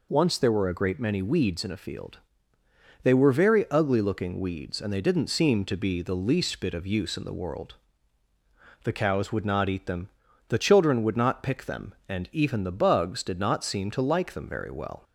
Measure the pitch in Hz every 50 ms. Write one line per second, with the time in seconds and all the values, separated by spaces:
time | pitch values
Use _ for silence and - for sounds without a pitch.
0 | _ _ 165 139 175 175 - - - 120 110 104 98 92 87 - 98 95 92 -
1 | 120 107 104 98 95 101 151 175 135 101 85 - - 98 82 - - - 71 50
2 | 50 - - - _ _ _ _ _ _ _ _ _ _ _ _ _ - - _
3 | - 127 127 131 135 143 123 139 185 214 220 208 180 - 143 151 165 139 127 113
4 | 101 101 92 - 98 90 92 95 95 92 87 76 65 - - - - 104 101 98
5 | 92 185 185 175 110 - - - 165 151 120 101 95 - 101 87 98 98 92 87
6 | 85 - 92 90 92 107 151 180 165 - - - - 92 80 87 90 95 104 110
7 | 87 - - - - 92 95 87 90 82 67 - - - - _ _ _ _ _
8 | _ _ _ _ _ _ _ _ _ _ _ _ - - - _ _ 120 - -
9 | 110 101 95 98 101 - - 110 92 101 101 101 98 95 95 95 _ - 90 87
10 | 95 - _ _ _ _ _ _ _ _ 123 113 - - 202 202 170 156 131 117
11 | 107 110 101 117 120 131 - - - 135 131 - - - - 57 - - - _
12 | _ - 98 90 90 - - 156 147 135 120 107 95 90 90 104 185 196 160 101
13 | 85 92 92 - - - 92 87 101 107 147 - - - - 101 95 104 - 131
14 | 131 135 156 180 180 - - - - - - 53 50 - 67 71 67 - 50 50
15 | _ _